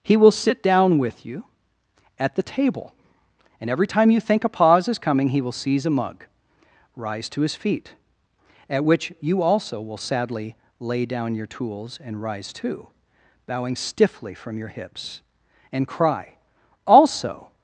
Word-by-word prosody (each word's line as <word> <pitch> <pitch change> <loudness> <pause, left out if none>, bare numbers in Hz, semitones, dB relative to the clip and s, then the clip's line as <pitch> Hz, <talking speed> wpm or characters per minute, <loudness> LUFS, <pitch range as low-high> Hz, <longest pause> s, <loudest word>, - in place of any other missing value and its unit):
He 210 +1 +5
will 215 0 +10
sit 225 +3 -1
down 185 -3 +5
with 120 -5 -3
you - - -11 0.7
at 135 0 -2
the 190 - -1
table, 265 +5 -3 0.7
and 115 - -7
every 185 +11 +1
time 220 +2 +5
you 225 - +4
think 215 +1 +1
a 230 - +1
pause 175 -4 +5
is 235 -2 -1
coming 140 -5 +1
he 140 +2 0
will 125 -1 -5
seize 135 +1 -2
a 165 - +1
mug, 135 -5 -3 0.7
rise 110 -1 -7
to 145 - -5
his 150 -1 -1
feet - - -5 0.8
(at 140 +1 -1
which 165 +3 +2
you 175 +5 -1
also 180 - 0
will 110 0 -11
sadly 115 0 -5 0.2
lay 120 0 -3
down 115 -2 -5
your 110 0 -7
tools 110 0 -9
and 110 -4 -10
rise, 105 -3 -8
too, - - -8 0.6
bowing 125 0 -5
stiffly 155 - -1
from 115 -2 -11
your 110 0 -9
hips), - - -12 0.5
and 135 0 -1
cry: 160 +1 -2 0.5
"Also! - - +6
135 Hz, 165 wpm, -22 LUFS, 115-185 Hz, 0.8 s, will